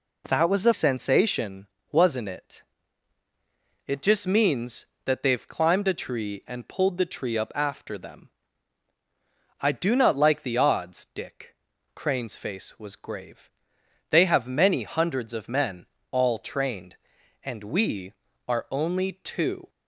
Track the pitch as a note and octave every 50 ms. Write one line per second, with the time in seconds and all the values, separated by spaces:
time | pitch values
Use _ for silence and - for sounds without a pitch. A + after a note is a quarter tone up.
0 | _ _ _ _ _ - C3+ C3+ E3 E3+ G3 G3 F#3+ A#3 A3+ - - C#3+ C3 B2
1 | - - C3+ D#3+ A3 G#3 - - A#2 G2+ F#2+ F#2+ G2+ _ _ _ _ _ - D3+
2 | F3+ F3+ C3 B2+ A2 G2+ F#2 - _ _ - - _ _ _ _ _ _ _ _
3 | _ _ _ _ _ _ _ _ _ _ _ _ _ _ _ _ _ - C#3 C#3
4 | - F#3+ G#3+ G3+ - F3+ F#3+ A3+ A3+ F#3 C#3+ A#2+ A#2+ B2 - - - _ _ _
5 | _ - C3 - - C3+ B2+ A#2+ - _ - - D#3+ E3 F3 G3+ G3 G3 F3 -
6 | - - B2 A#2 G#2+ G#2 G2+ G2 _ - B2 B2 A#2 - - - F#3 F#3+ F3+ F3
7 | F#3 - - - C3+ A#2+ A2+ G#2+ A2 - - C#3+ D3 C#3+ C#3 - - - G#2+ F#2+
8 | F2+ E2+ D2+ - - - _ _ _ _ _ _ _ _ _ _ _ _ _ _
9 | _ _ _ _ _ _ _ _ _ _ _ _ - D3 C#3+ - - G3 A#3 C4
10 | C4 G3+ C#3+ C3+ D3 D#3 D3+ - - B2+ A#2 A#2 C#3 D3 A#2 F#2+ F2+ F2+ F2+ -
11 | - _ _ - F#2+ F2 _ _ - - _ _ _ _ _ _ _ _ _ -
12 | - D#3 C3+ B2+ A#2+ G#2+ - - - G#2+ G2 F#2+ - - - _ A2 G2+ - _
13 | - - G#2+ G2 F2+ E2+ F2 - - _ _ _ _ _ _ _ _ _ _ _
14 | _ _ - E3 F#3 F3 E3+ C#3 A#2 B2 B2+ C3+ F3 G3+ F#3 C3 G#2 - - D#3+
15 | E3 E3+ C#3 C3 A2+ A2 A#2 A2 G2+ - B2 C#3 C#3 G#2+ F#2 F2 - _ _ _
16 | _ _ - B2+ B2+ B2+ A#2 A2 - - - C#3 C3+ C3+ A2+ F#2+ F2+ F2+ - _
17 | _ _ _ _ _ _ _ _ _ C#3 B2 G#2+ G2+ G#2 C3 G3 A3+ F3 A2 G2
18 | F#2 F#2+ _ _ _ _ _ _ _ - A#2+ A#2 - _ C3+ C#3 D#3 E3+ F3+ F#3
19 | F#3 F#3+ F#3 _ _ - - - D#3+ C3+ G2+ - - _ _ _ _